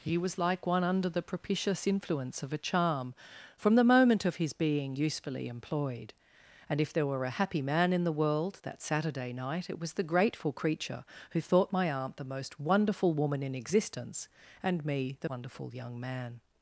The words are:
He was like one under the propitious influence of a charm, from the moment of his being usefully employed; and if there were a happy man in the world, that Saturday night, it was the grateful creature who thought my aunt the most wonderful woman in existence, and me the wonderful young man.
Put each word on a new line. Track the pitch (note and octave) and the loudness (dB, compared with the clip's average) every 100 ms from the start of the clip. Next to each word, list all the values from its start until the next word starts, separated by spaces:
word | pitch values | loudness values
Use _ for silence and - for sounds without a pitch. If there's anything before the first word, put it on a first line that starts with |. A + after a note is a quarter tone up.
He | D#3 E3+ | -2 -2
was | F3+ - | -2 -2
like | F3 F#3 | 0 0
one | F3 F3+ | 0 2
under | F3+ F#3+ F3+ | 2 2 0
the | E3+ | -2
propitious | - F3+ - F#3+ - F3+ | -4 -8 -2 -2 0 0
influence | G3+ G3 - D3+ B2+ - | 0 -2 0 -4 -2 -8
of | C3 | -6
a | D3+ | -6
charm, | - F#3 F3 C#3+ B2+ - - - - | 0 2 2 0 -6 -12 -20 -20 -20
from | _ G#3+ | _ 4
the | A3+ | 6
moment | A#3+ B3+ B3+ G#3+ | 8 8 8 6
of | F#3 - | 2 0
his | D#3 | -4
being | - D#3 D3 C3+ | 0 0 0 -2
usefully | C3+ D3+ - D3 C3 B2 | -2 -2 -2 -8 -6 -6
employed; | A#2+ - D3+ C#3+ A#2 A2+ _ _ _ - - - | -8 -4 -2 -2 -4 -12 _ _ _ -20 -20 -4
and | D3 | 0
if | D3+ | 2
there | E3 | 2
were | C#3+ C3+ | 0 0
a | B2+ B2 | -2 0
happy | G3 D#3+ | 0 0
man | C3+ D#3 F3+ | 0 2 4
in | F3+ | 4
the | F3 | 2
world, | D3+ D3+ D3+ F3+ - | 2 2 2 -2 -6
that | C3+ - | -12 -10
Saturday | - D3+ D#3 C3 B2 | -2 -2 0 -4 -6
night, | B2 B2+ E3 - | -6 -4 -4 -6
it | - | -8
was | D#3+ | -6
the | - D#3+ | -6 0
grateful | F3 A3 - D#3 | 2 2 0 -6
creature | - D#3+ D#3 - - - - - | -2 -2 -2 -6 -10 -12 -20 -4
who | E3 | -4
thought | - F3+ G3 | 4 4 4
my | F#3 F3+ | 0 0
aunt | C3+ C3 - | -2 -6 -8
the | |
most | C3 C3+ C3+ - | -8 -8 -8 -8
wonderful | D3 G3 G#3+ G3+ F3+ | 2 4 4 2 2
woman | D3+ D3 C#3 | 2 0 0
in | C3+ | -4
existence, | C3 A2+ G3 - - A#2+ - - _ - - | -6 0 0 0 -10 -10 -12 -14 _ -20 -6
and | F#3+ F3 | -2 -2
me | D3 C#3 C3 C3+ | -2 -2 -4 -6
the | - | -8
wonderful | B2+ B2 - B2+ | -8 -10 -12 -12
young | B2 A#2+ A#2+ | -10 -10 -8
man. | B2+ B2+ A#2+ A#2 _ _ | -8 -8 -10 -14 _ _